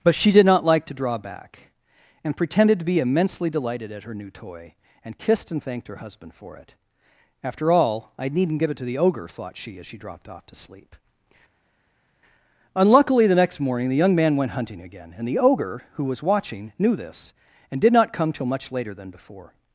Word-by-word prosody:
But 170 -2 +4
she 210 - +4
did 205 0 +8
not 185 -3 +4
like 160 -1 +3
to 145 - -11
draw 125 -3 -4
back, 105 - -17 0.5
and 150 -2 -5
pretended 215 +5 +3
to 165 - -9
be 175 0 +1
immensely 170 +5 -1
delighted 120 -8 -6
at 105 -1 -13
her 115 0 -12
new 100 -1 -13
toy, 85 -3 -17 0.3
and 115 - -14
kissed 220 -4 -1
and 155 -3 -5
thanked 125 -3 -10
her - - -14
husband - - -16
for - - -19
it. - - -24 0.7
'After 155 +2 -2
all 110 -11 +1
I 130 - -6
needn't 155 +1 -2
give 160 -1 0
it 150 - -7
to 130 - -9
the 125 +2 -6
ogre,' 175 - 0
thought - - -14
she - - -13
as - - -17
she - - -15
dropped - - -16
off - - -18
to - - -22
sleep. - - -13 1.8
Unluckily 235 +4 +6
the 185 -3 +3
next 180 -2 +2
morning 130 -3 -3
the 130 - -2
young 185 +5 +3
man 160 -3 +2
went 135 -3 -2
hunting 110 -9 -8
again, 90 -2 -19
and 115 - -8
the 125 - -2
ogre, 255 - +1
who 150 - -5
was 130 0 -6
watching, 115 - -3
knew 225 +5 +2
this, - - -12 0.4
and 135 - -6
did 230 +2 +5
not 230 -2 +4
come 160 -2 -3
till 135 -2 -7
much 135 +2 -5
later 125 -5 -7
than 95 -1 -16
before. 90 -3 -22
145 Hz, 215 wpm, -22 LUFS, 120-180 Hz, 1.8 s, did